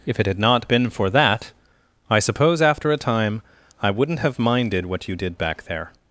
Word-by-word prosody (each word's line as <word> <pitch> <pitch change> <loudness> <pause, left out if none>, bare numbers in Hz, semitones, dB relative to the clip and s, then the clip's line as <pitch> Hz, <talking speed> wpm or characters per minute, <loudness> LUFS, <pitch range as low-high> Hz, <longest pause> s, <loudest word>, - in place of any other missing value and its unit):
If 120 - -4
it 110 - +2
had 95 0 -2
not 115 +1 +3
been 120 0 +2
for 100 -3 -2
that, - - +3 0.6
I 110 - +5
suppose 155 +10 +2
after 150 -1 +3
a 150 - +1
time 110 -5 -2 0.4
I 100 - +2
wouldn't 140 +10 -1
have 145 -6 -2
minded 115 -6 0
what 90 0 -7
you 95 - -6
did 90 -1 -7
back 80 -2 -5
there. - - -8
115 Hz, 205 wpm, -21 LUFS, 100-125 Hz, 0.6 s, I